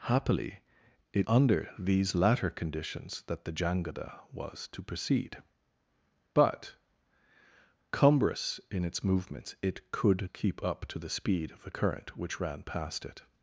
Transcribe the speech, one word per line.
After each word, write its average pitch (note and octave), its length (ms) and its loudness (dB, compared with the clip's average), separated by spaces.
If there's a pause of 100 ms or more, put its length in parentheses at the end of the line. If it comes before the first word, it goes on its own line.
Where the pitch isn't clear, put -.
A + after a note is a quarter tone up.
Happily, G2 540 2 (540)
it G2+ 140 2
under A#2 520 4
these F#2+ 360 2
latter F#2+ 360 4
conditions - 760 -6
that E2 160 -6
the - 80 -6
jangada E2+ 680 -2 (120)
was - 360 -10
to - 140 -10
proceed; - 600 -2 (920)
but, - 420 2 (1160)
cumbrous C#3 680 4 (100)
in F2+ 140 -2
its - 200 -4
movements, F#2 580 -2
it - 300 -4
could F#2+ 400 2
keep - 320 -2
up F2+ 220 -4
to - 120 -10
the D#2+ 120 -8
speed E2+ 420 -2
of - 120 -20
the F2 80 -12
current - 440 -4
which - 240 -8
ran D2+ 220 -4
past - 420 -6
it. - 200 -14 (180)